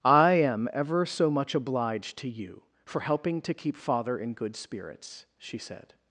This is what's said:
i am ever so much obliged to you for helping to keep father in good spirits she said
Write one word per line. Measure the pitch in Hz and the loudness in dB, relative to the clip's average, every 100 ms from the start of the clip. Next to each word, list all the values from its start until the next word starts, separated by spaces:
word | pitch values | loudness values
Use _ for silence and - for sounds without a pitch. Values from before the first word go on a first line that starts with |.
i | 127 147 165 | 8 8 8
am | 180 143 110 120 | 6 4 2 -2
ever | 135 147 175 | -2 -2 0
so | 175 - 160 | -2 2 2
much | 143 139 | 2 0
obliged | 147 123 127 117 110 - - | -2 -2 -2 -2 -4 -8 -10
to | 127 | -10
you | 113 92 98 _ _ | -8 -12 -14 _ _
for | - 151 | -8 -6
helping | - 151 175 165 | -2 -2 0 -4
to | 165 | -4
keep | 160 151 139 | -4 -4 -4
father | - 120 117 123 | -2 0 0 -4
in | 113 | -4
good | 110 110 | -4 -6
spirits | 107 - 107 87 - - - _ _ | -6 -12 -10 -10 -14 -18 -20 _ _
she | - 110 | -12 -12
said | - - - _ _ | -10 -14 -16 _ _